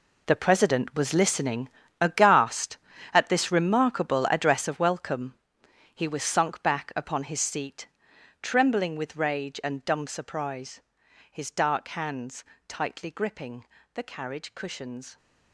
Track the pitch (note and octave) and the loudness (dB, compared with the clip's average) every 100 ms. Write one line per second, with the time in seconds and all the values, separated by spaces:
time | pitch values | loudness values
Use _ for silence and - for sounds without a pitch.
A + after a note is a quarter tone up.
0 | _ _ - D3+ - F#3 F#3+ B2+ - - | _ _ 0 2 4 4 4 2 0 -2
1 | C#3 E3 G3 - C3+ A#2 C3 _ _ _ | 0 2 2 0 -2 -4 -8 _ _ _
2 | E3+ - G#3 E3 A#2 - - - _ - | -2 6 8 8 4 -2 -8 -10 _ -20
3 | - F3+ - F3+ - F3 F3 A3+ C4 - | 2 2 4 0 2 2 4 4 2 0
4 | E3 C3+ C3 E3 D#3+ C3+ - C#3+ E3+ F3+ | 0 0 2 2 4 2 0 0 0 0
5 | - C3 B2+ _ _ _ _ _ _ - | -4 -6 -6 _ _ _ _ _ _ -6
6 | D#3+ D3 - - E3 - E3+ C#3+ - - | -4 -2 0 0 0 0 -2 -2 -4 -8
7 | - D3+ C#3 D3+ - D3+ C#3 - - _ | -4 -6 -4 -4 -4 -4 -8 -12 -20 _
8 | _ _ - _ - B3 C4+ A3 F3+ D#3 | _ _ -20 _ 0 4 4 2 0 -4
9 | D3+ D3+ D3+ C#3+ C#3 - C#3+ C#3 - D3+ | -6 -2 -2 0 -6 -6 -6 -6 -2 -2
10 | D3 - D3 D#3 C#3+ C3 C3 - _ _ | -2 -10 -8 -6 -6 -8 -12 -18 _ _
11 | _ _ _ - C#3+ - D3+ D3 - - | _ _ _ -12 -8 0 2 2 -4 -6
12 | D3+ C3+ B2 - - _ - - D3+ - | -6 -6 -10 -14 -20 _ -18 -6 -6 -6
13 | E3 - G#3 - C3 A#2+ - _ _ - | -12 -6 -6 -6 -12 -12 -16 _ _ -12
14 | A#3+ - C3 C#3+ - - F3+ - B2+ B2 | -10 -10 -8 -8 -12 -12 -12 -10 -10 -12
15 | B2+ - _ _ _ | -14 -20 _ _ _